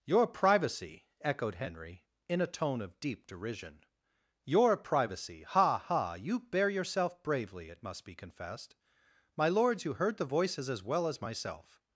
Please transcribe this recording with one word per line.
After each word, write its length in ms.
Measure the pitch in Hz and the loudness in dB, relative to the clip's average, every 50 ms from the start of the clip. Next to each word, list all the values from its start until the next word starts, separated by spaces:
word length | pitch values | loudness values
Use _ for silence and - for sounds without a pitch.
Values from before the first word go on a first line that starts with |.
| _ | _
"Your 200 | - 165 226 240 | 4 6 6 6
privacy!" 800 | 233 - - - 190 202 202 165 117 - - 92 78 80 - _ _ _ _ | 4 2 4 6 8 8 8 4 0 -2 -4 -10 -12 -14 -18 _ _ _ _
echoed 340 | - 151 139 - 123 110 95 | -2 -2 -2 0 -2 -4 -2
Henry, 520 | 90 131 90 82 82 80 82 92 92 _ _ _ _ _ | -4 -6 -8 -6 -10 -12 -12 -14 -16 _ _ _ _ _
in 140 | - 175 180 | -2 0 0
a 60 | 175 | 0
tone 340 | 170 - - 165 147 131 120 | -2 -2 -2 -2 0 0 -2
of 180 | 104 90 - _ | -4 -6 -8 _
deep 280 | - 147 110 - _ | -6 -6 -6 -6 _
derision 580 | - 98 85 98 117 113 95 - 82 73 78 _ _ _ _ _ _ _ _ _ _ _ _ _ | -16 -12 -8 -6 -6 -6 -6 -10 -14 -16 -18 _ _ _ _ _ _ _ _ _ _ _ _ _
"Your 320 | 127 139 202 247 233 202 | 2 4 6 6 6 4
privacy! 640 | - - - 160 143 123 110 95 - - - 87 78 | 2 0 2 2 2 2 2 -2 -8 -10 -12 -12 -16
ha! 360 | 78 - - 185 190 160 123 | -14 2 4 4 6 6 4
ha! 360 | 98 - - 180 151 101 85 87 | 0 -2 0 0 0 0 -2 -6
You 260 | 87 104 160 233 247 | -8 -6 -4 -4 -4
bear 300 | - _ - 185 202 202 | -6 _ 0 0 2 2
yourself 520 | 196 190 180 - - 196 180 175 175 _ | 0 -2 -4 -2 0 0 0 0 -2 _
bravely, 500 | _ 151 147 131 110 95 92 90 82 80 | _ -2 -2 -2 -2 -4 -8 -12 -12 -12
it 120 | 85 _ | -14 _
must 240 | - 98 90 - _ | -10 -10 -10 -10 _
be 100 | 101 90 | -14 -14
confessed. 600 | - 98 90 - - 90 85 110 123 - - - _ _ _ _ _ _ _ _ _ _ _ _ | -14 -14 -16 -12 -10 -10 -8 -8 -10 -12 -18 -20 _ _ _ _ _ _ _ _ _ _ _ _
My 140 | - 151 165 | 0 0 2
lords, 360 | 180 214 240 247 233 180 - | 4 4 2 2 0 -2 -4
you 100 | 165 131 | -6 -2
heard 220 | - 175 214 220 | 0 0 0 0
the 80 | - 175 | -2 -2
voices 440 | 127 135 160 185 185 - - 135 131 | 0 2 2 2 0 -2 -6 -4 -6
as 140 | 127 101 95 | -6 -6 -4
well 240 | 107 143 175 170 | -2 -2 0 0
as 140 | 160 139 - | -2 -4 -4
myself. 600 | 117 113 113 - - 95 - 87 - _ - _ _ _ _ | -6 -8 -6 -6 -6 -8 -8 -10 -14 _ -20 _ _ _ _